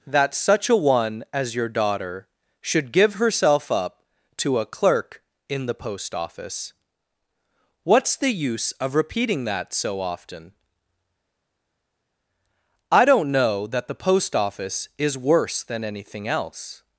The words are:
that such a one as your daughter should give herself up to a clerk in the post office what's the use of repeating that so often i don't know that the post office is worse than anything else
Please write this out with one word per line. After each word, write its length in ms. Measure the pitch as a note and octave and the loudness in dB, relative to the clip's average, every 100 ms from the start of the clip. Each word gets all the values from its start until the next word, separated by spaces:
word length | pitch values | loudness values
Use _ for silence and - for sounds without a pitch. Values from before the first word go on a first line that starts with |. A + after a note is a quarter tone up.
that 280 | - C#3+ C#3 | 2 2 2
such 340 | - - G#3 - | 0 2 2 4
a 80 | |
one 480 | A3+ D3 B2+ A2 A2 - | 4 6 4 2 -4 -6
as 220 | C#3 B2+ | -4 -4
your 160 | A#2 A#2 | -4 -2
daughter 580 | A2+ G#2+ G2+ F#2 F#2 _ _ _ _ | 0 0 -2 -6 -10 _ _ _ _
should 320 | - D#3+ C3 | -2 -2 0
give 240 | D3 G#3 | 2 2
herself 560 | G3 A3+ - E3 D3 - | 2 -2 2 2 2 0
up 300 | G#2+ F2+ _ _ _ _ - | -2 -2 _ _ _ _ -4
to 200 | C#3+ B2 | 0 0
a 80 | |
clerk 560 | G#2+ - G3 C3 - - _ _ _ | -2 0 2 2 -2 -20 _ _ _
in 200 | C#3 B2+ | -6 -6
the 80 | |
post 400 | A2+ A#2+ G2 - | -6 -8 -8 -6
office 580 | F2+ E2 - F2+ - - _ _ _ _ _ _ _ _ _ _ _ | -6 -6 -10 -12 -10 -12 _ _ _ _ _ _ _ _ _ _ _
what's 320 | D#3+ A#3 - | 4 4 4
the 160 | - C4+ | -2 -2
use 400 | G3+ C#3 A#2 - | -2 -2 -4 -6
of 220 | - C3+ | -4 -2
repeating 480 | C#3+ D#3 A#3 A#3+ D#3+ | 0 0 -2 -2 -2
that 320 | A#2 F#2+ E2+ | -2 -4 -4
so 240 | - A2+ G2 | -6 -4 -4
often 560 | F#2 F2 - E2+ E2 _ _ _ _ _ _ _ _ _ _ _ _ _ _ _ _ _ _ _ _ _ _ _ _ | -6 -6 -12 -18 -18 _ _ _ _ _ _ _ _ _ _ _ _ _ _ _ _ _ _ _ _ _ _ _ _
i 140 | F3 | 4
don't 260 | A#3+ C4 C#3+ | 6 4 4
know 340 | C#3 A#2+ G2+ G#2+ | 2 2 0 -2
that 180 | B2 - | -6 -6
the 80 | |
post 400 | C3 F#3+ F#3+ - | -4 2 2 2
office 540 | A#2 G2+ - G2 - - - | -2 -2 -4 -8 -8 -10 -4
is 180 | D3 C3+ | -4 -2
worse 460 | B2+ D#3+ G#2+ - | 2 2 2 -6
than 220 | - A2+ | -8 -6
anything 420 | A2 G#2 F#2+ G#2+ G#2 | -6 -8 -10 -10 -4
else 560 | D3+ E2+ - - - _ | -4 -4 -10 -18 -18 _